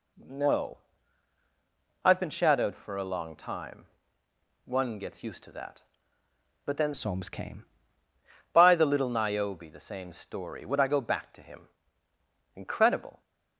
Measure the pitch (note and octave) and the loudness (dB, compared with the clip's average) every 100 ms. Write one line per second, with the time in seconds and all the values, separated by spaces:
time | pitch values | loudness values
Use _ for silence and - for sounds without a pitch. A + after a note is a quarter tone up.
0 | _ - - C#3 C#3+ A2+ B1 - _ _ | _ -20 -14 0 2 2 -2 -10 _ _
1 | _ _ _ _ _ _ _ _ _ _ | _ _ _ _ _ _ _ _ _ _
2 | - F#3 E3+ - E3 C3+ A2 - - G2 | 2 4 0 0 2 4 0 -4 -8 -6
3 | F#2+ F#2 E2 D#2+ - F#2+ D2 - - _ | -2 -4 -6 -10 -8 -6 -8 -12 -20 _
4 | _ _ _ _ _ _ - B2+ C3 G#2+ | _ _ _ _ _ _ -4 -2 -2 -4
5 | F#2 - A2+ F#2 - - G1+ - _ _ | -8 -6 -10 -10 -12 -12 -12 -14 _ _
6 | _ _ _ _ _ _ - D3 D3+ C#3+ | _ _ _ _ _ _ -6 -2 0 0
7 | G#2+ F#2 F#2 - - E2+ - _ _ _ | -2 -4 -6 -8 -8 -10 -16 _ _ _
8 | _ _ _ - _ E3 F3+ E3+ D3+ C#3+ | _ _ _ -20 _ 8 8 8 6 4
9 | B2+ A#2 G#2+ G#2 G#2 F2+ D#2+ D#2 - G2+ | 2 0 0 0 -2 -4 -12 -14 -10 -8
10 | F2+ F2 - G2+ F2 C#2 E2 C3+ C3+ C#3+ | -8 -12 -10 -8 -8 -10 -4 0 2 2
11 | A#2+ F#2 - - D2 C#2+ - _ _ _ | 0 -4 -4 -20 -18 -18 -20 _ _ _
12 | _ _ _ _ _ - G2 - A#3 F3 | _ _ _ _ _ -16 -12 2 4 4
13 | - - _ _ _ | -8 -20 _ _ _